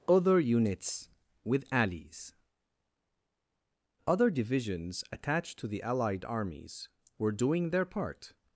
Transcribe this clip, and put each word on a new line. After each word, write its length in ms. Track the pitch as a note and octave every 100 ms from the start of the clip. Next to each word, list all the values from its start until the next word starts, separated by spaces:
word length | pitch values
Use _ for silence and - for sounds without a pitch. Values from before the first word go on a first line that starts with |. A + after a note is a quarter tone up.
| -
OTHER 320 | F#3 F3+ F#3
UNITS 680 | C3 A#2 A2 F#2 - - - _ _ _
WITH 200 | G#2+ C3+ C#3
ALLIES 640 | B2+ G#2+ E2+ D2+ - - _ _ _ _ _ _ _ _ _ _ _ _ _ _ _ _ _ -
Other 240 | F#3 A#3+
divisions 720 | D3 A2 C3 A2 F2 F2 F2+ -
attached 480 | - - D#3+ F3 -
to 80 | A#2
the 160 | G2+
allied 420 | A2 B2+ A2+ F#2+
armies 640 | A#2+ A#2 G2 D2 E2+ - - _ _ _
were 120 | G#2+
doing 380 | G#2+ B2+ E3+ E3+
their 160 | F3+
part. 480 | F3+ G#3 A#2 - - _ _